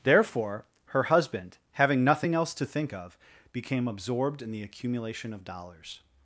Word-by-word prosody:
Therefore, 115 - +4 0.2
her 135 - +1
husband, 140 - +2 0.2
having 140 -2 +5
nothing 150 +5 +4
else 165 0 +1
to 140 - -2
think 145 -2 -4
of, 90 -2 -12 0.3
became 125 0 -2
absorbed 125 +6 -3
in 115 -2 -9
the 110 -1 -7
accumulation 115 +1 -6
of 95 -3 -15
dollars. 90 -4 -13
120 Hz, 155 wpm, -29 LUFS, 100-140 Hz, 0.3 s, having